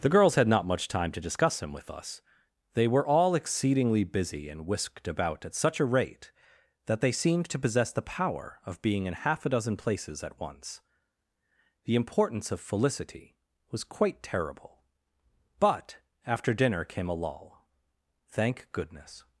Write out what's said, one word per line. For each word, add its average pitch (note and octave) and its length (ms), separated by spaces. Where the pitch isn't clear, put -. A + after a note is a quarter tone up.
The C#3 80
girls F#3+ 240
had B2 140
not G#2+ 180
much F2+ 220
time E2+ 240
to E2+ 100
discuss E2+ 400
him D2 120
with - 160
us. - 320
They A#2 140
were B2+ 180
all E3+ 300
exceedingly C3 680
busy D#2+ 460
and D#2 160
whisked - 420
about E2 380
at - 80
such - 260
a D#3 60
rate A#2+ 460
that A2 140
they C3 100
seemed E3+ 380
to C#3+ 100
possess A#2+ 320
the - 100
power - 640
of F#2 160
being G2+ 240
in F2+ 80
half - 320
a D3 40
dozen A2+ 280
places - 460
at - 160
once. C#2+ 420
The A2+ 100
importance A#2 560
of F2+ 80
Felicity - 760
was A#2 140
quite - 400
terrible. - 580
But E3+ 380
after A#2+ 300
dinner G#2 280
came F2+ 260
a F2+ 40
lull. E2 540
"Thank A#2+ 440
goodness - 540